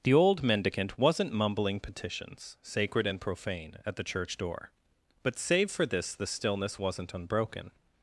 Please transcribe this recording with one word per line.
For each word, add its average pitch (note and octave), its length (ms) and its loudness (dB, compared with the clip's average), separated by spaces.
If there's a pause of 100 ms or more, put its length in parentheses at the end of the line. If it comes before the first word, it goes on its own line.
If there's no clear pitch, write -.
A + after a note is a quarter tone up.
The B2+ 120 6
old F3+ 260 6
mendicant G2+ 560 2
wasn't E3 340 4
mumbling G#2 480 2
petitions, - 840 -10
sacred G#2 420 0
and F#2+ 160 0
profane, F2 640 -6
at G2+ 120 -4
the G2 60 -6
church - 320 -4
door; - 360 -6 (500)
but - 160 -2
save F#3+ 320 2
for - 160 0
this F#2+ 300 -2
the G2+ 100 -4
stillness G2+ 560 -2
wasn't F#2+ 340 -4
unbroken. F#2 580 -4 (320)